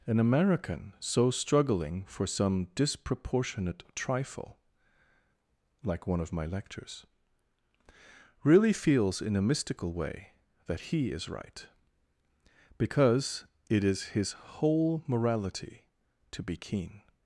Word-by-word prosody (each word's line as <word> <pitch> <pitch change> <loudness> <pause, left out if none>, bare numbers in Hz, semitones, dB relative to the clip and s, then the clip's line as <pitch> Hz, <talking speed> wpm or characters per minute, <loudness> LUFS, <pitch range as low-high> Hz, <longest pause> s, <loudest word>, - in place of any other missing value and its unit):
An 115 -1 +3
American 135 - +2
so 120 +1 +3
struggling 120 - +1
for 100 - -4
some 95 -1 0
disproportionate 125 -8 -2
trifle 130 0 -5 1.3
(like 85 - -4
one 90 -2 0
of 80 0 -6
my 80 -2 -4
lectures) 95 +5 -10 1.4
really 190 +9 +8
feels 125 - +2
in 105 -1 -2
a 95 - +2
mystical 110 - -1
way 85 -2 -7 0.3
that - - -7
he - - 0
is - - -7
right, - - -12 1.1
because 135 -1 +3 0.2
it 105 -2 +3
is 95 -1 0
his 100 -3 +1
whole 160 +1 0
morality 115 - -2 0.4
to - - -8
be 90 -3 -7
keen. 105 +2 -7
115 Hz, 110 wpm, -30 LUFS, 95-135 Hz, 1.4 s, really